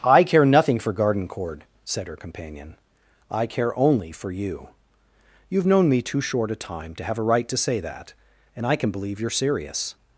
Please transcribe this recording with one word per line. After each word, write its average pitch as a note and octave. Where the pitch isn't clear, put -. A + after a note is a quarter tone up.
"I C#3
care D#3
nothing C#3
for A2
Gardencourt," F#2+
said -
her E2
companion. D#2
"I A2+
care A#2+
only B2+
for F#2+
you." F2+
"You've F#3
known F#3+
me B2+
too C#3
short A#2
a A2
time E2
to -
have A2+
a A2
right A#2
to C3
say A#2+
that, C#2+
and A#2
I C#3
can A#2+
believe G2
you're A2+
serious." A#2+